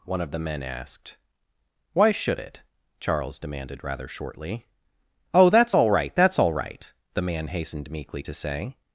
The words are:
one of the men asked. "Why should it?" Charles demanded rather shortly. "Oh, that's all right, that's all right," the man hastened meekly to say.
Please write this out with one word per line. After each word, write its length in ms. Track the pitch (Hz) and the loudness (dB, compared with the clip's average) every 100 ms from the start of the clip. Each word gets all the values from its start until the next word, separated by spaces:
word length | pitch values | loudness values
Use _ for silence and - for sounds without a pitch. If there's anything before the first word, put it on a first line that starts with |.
one 160 | - 92 | -4 -4
of 100 | 80 | -2
the 80 | 80 | -4
men 240 | 80 76 | -4 -4
asked. 540 | 65 62 64 - - - _ _ _ _ _ _ _ | -6 -8 -10 -12 -14 -20 _ _ _ _ _ _ _
"Why 180 | 170 220 | 2 2
should 280 | 202 - 87 | 2 -2 -2
it?" 240 | 50 - _ _ _ _ | -6 -16 _ _ _ _
Charles 400 | - 78 67 - | -2 -2 -2 -8
demanded 440 | 76 71 65 69 | -8 -8 -8 -8
rather 240 | 71 71 67 | -8 -6 -8
shortly. 580 | - 69 - 78 113 _ _ _ _ _ _ _ | -10 -10 -8 -8 -8 _ _ _ _ _ _ _
"Oh, 160 | 175 180 | 6 8
that's 260 | 214 233 | 8 6
all 180 | 180 113 | 4 6
right, 240 | 92 73 | 4 2
that's 240 | - 180 - | 4 4 4
all 140 | 90 | 2
right," 400 | 76 - - - _ _ | 2 -6 -10 -16 _ _
the 80 | - | -4
man 260 | 90 82 78 | -2 -4 -4
hastened 420 | 90 80 76 73 | -4 -4 -4 -6
meekly 320 | 78 69 71 | -8 -8 -8
to 140 | - | -6
say. 420 | 73 76 71 107 - _ | -4 -4 -4 -6 -10 _